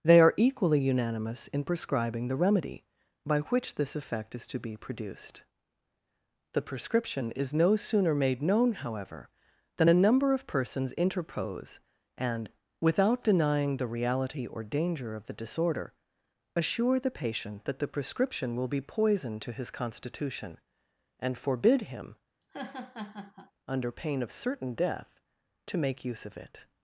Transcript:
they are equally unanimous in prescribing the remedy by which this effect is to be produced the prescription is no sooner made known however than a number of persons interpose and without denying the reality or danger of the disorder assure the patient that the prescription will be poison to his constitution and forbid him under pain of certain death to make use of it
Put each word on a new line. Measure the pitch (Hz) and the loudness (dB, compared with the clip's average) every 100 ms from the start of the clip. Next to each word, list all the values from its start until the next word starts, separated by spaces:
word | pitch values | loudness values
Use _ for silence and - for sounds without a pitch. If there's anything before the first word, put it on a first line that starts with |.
they | 156 170 | 10 10
are | 165 | 10
equally | - 247 - 175 147 | 8 2 4 4 4
unanimous | 135 127 117 113 110 123 - | 4 2 2 -2 -4 -6 -4
in | 143 | -4
prescribing | 143 170 - 131 117 117 123 | -2 -4 0 0 0 -2 -2
the | |
remedy | 131 180 202 69 65 _ _ _ _ | 2 4 4 0 -12 _ _ _ _
by | - 147 | -2 -2
which | 143 - - | 2 -2 -2
this | - 139 | -4 -2
effect | 151 - 113 107 | -4 -4 -6 -6
is | 123 - | -12 -8
to | 123 | -8
be | 117 | -6
produced | 110 - 120 107 - - - _ _ _ _ _ _ _ _ _ _ _ | -10 -10 -8 -8 -10 -16 -18 _ _ _ _ _ _ _ _ _ _ _
the | 143 | -4
prescription | 135 131 - 226 233 - 117 | -4 -8 0 0 0 -4 -4
is | - 135 | -4 -2
no | 151 175 | 2 4
sooner | 208 - 214 180 | 2 2 2 2
made | 147 135 123 | 2 2 0
known | 156 208 247 | 2 2 2
however | 208 135 110 98 80 62 _ _ _ _ - | 0 -6 -6 -8 -12 -16 _ _ _ _ 4
than | 160 | 6
a | 180 | 8
number | 196 262 277 | 6 4 2
of | 269 - | 0 0
persons | 139 123 135 131 | -2 -2 -4 -4
interpose | - 180 185 160 - 104 92 - - _ _ _ - | 0 0 0 -6 -6 -4 -6 -10 -18 _ _ _ -4
and | 127 117 113 _ _ _ | -4 -2 -6 _ _ _
without | 160 165 196 247 | 2 4 2 2
denying | - 185 151 147 143 | 4 4 4 2 0
the | 135 120 | -2 -2
reality | 117 120 131 131 151 123 | -2 0 0 -2 -4 -6
or | 113 | -8
danger | 107 147 175 156 120 110 | -4 -2 -2 -2 -6 -8
of | - | -8
the | |
disorder | 110 113 - 170 127 87 _ _ _ _ _ _ - | -10 -6 -2 0 -2 -6 _ _ _ _ _ _ -2
assure | 165 - 247 262 | -2 0 2 2
the | 254 | 0
patient | - 123 110 107 104 - | -2 -4 -4 -8 -6 -6
that | 135 | -4
the | 143 | -2
prescription | 147 131 - 262 - 120 120 | -2 -6 -2 -2 -2 -4 -2
will | 127 | -2
be | 139 | -4
poison | - - 214 202 123 110 | -4 0 2 2 -2 -6
to | - | -8
his | 110 117 | -6 -8
constitution | - 120 - 127 - 143 - 90 80 _ _ _ _ _ _ | -6 -6 -6 -12 -6 -6 -6 -10 -12 _ _ _ _ _ _
and | 127 123 | -4 -2
forbid | - 123 202 269 | -2 2 4 2
him | 151 113 - - _ _ _ - 247 269 233 233 202 214 - - - _ - | -2 -10 -12 -16 _ _ _ -12 -10 -10 -12 -12 -12 -12 -16 -20 -20 _ -6
under | 135 120 | -4 -4
pain | - 156 139 | -6 -6 -4
of | 117 | -4
certain | - 247 277 127 | -4 -6 -4 -6
death | 117 170 101 - _ _ _ _ _ | -2 -2 -2 -10 _ _ _ _ _
to | - 175 | -6 -2
make | 143 131 | -2 -2
use | 123 113 104 | -6 -6 -10
of | - | -12
it | - - - _ | -16 -18 -20 _